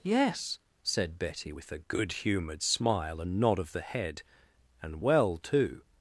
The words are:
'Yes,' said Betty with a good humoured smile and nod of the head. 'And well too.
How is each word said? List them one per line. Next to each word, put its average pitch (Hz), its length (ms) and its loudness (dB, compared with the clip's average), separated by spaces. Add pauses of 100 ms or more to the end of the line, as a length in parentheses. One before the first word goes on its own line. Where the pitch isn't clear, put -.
'Yes,' 233 540 2 (240)
said 87 380 -2
Betty 78 340 -6
with 73 200 -12
a 76 60 -8
good 85 360 -4
humoured 85 480 -2
smile 82 580 0
and 90 180 -2
nod 110 200 6
of 95 140 -4
the 85 100 -4
head. 95 400 -6 (600)
'And 80 220 -8
well 113 380 4
too. 123 420 0 (200)